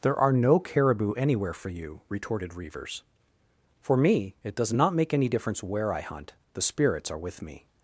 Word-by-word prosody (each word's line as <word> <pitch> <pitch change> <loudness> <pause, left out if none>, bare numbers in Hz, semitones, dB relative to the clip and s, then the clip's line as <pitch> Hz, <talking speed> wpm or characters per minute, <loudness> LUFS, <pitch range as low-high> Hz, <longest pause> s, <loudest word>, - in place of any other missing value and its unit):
"There 135 +2 +2
are 135 0 +4
no 130 +7 +6
caribou 130 - +1
anywhere 120 - 0
for 95 - -10
you," 80 -4 -11
retorted 100 -3 -6
Reivers. 85 -3 -10 0.8
"For 135 - +1
me 100 - +3
it 105 -2 -9
does 115 -2 -1
not 160 +8 +3
make 160 -1 0
any 135 -4 +2
difference 115 -3 -3
where 105 +1 -2
I - - -4
hunt; - - -13 0.2
the - - -7
spirits - - +2
are 75 - -7
with 90 +2 -10
me. - - -14
110 Hz, 190 wpm, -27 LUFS, 95-135 Hz, 0.8 s, no